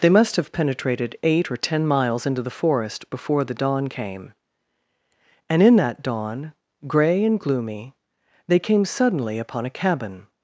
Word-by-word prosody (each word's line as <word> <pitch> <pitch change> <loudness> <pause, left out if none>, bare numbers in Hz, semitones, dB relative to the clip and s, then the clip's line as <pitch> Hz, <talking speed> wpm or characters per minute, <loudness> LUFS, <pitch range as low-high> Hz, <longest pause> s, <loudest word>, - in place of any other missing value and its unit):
They 170 - +7
must 215 +5 +6
have 170 -3 -2
penetrated 130 -6 -2
eight 160 -1 +2
or 125 - -3
ten 155 +5 -1
miles 130 -5 0
into 135 -2 -1
the 125 0 -8
forest 130 -10 -1
before 140 +3 -1
the 125 - -6
dawn 135 +2 -1
came. 95 -7 -9 1.2
And 160 +3 +4
in 235 +3 +9
that 145 - +1
dawn, 125 +4 -6 0.3
gray 160 +6 +3
and 220 0 +2
gloomy, 120 - -4 0.5
they 175 0 +5
came 205 +2 +2
suddenly 155 - 0
upon 115 +1 -6
a - - -5
cabin. 125 - -3
135 Hz, 160 wpm, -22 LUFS, 120-170 Hz, 1.2 s, in